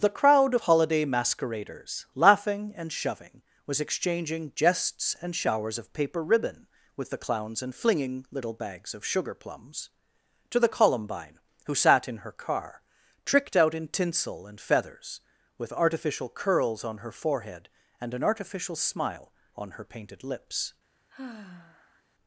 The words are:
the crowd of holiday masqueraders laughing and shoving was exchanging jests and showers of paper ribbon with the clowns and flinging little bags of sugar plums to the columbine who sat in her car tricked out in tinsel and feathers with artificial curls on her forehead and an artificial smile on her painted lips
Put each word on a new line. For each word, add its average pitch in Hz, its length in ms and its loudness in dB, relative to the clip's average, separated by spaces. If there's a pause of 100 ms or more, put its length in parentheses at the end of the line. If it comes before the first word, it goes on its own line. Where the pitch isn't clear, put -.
the 208 80 4
crowd 269 460 6
of 240 80 2
holiday 160 440 4
masqueraders 120 1080 -4
laughing 202 640 4
and 165 160 -8
shoving - 500 -6 (240)
was 139 140 -2
exchanging 160 760 -4
jests - 640 2
and 175 140 -6
showers 110 420 -2
of 113 160 -10
paper 151 300 -2
ribbon 170 460 0 (280)
with 131 140 -6
the 127 80 -6
clowns 110 440 -4
and 127 120 -8
flinging 135 560 0
little 123 220 -6
bags 101 420 -10
of 104 100 -12
sugar 147 300 -2
plums 101 560 -12 (600)
to 240 100 2
the 226 80 6
columbine 104 720 2 (260)
who 147 80 -4
sat 139 320 6
in 117 120 -8
her 107 120 -10
car - 520 -6 (420)
tricked 277 320 2
out 160 180 6
in 160 140 -6
tinsel 113 580 -4
and 104 140 -16
feathers - 580 0 (400)
with 117 140 -6
artificial 151 560 0
curls 131 560 0
on 110 140 -6
her 110 120 -10
forehead 107 580 -4 (320)
and 120 140 -6
an 123 80 -4
artificial 180 540 -4
smile - 560 -6 (240)
on 104 160 -8
her 110 120 -12
painted 101 380 -16
lips - 520 -8 (1500)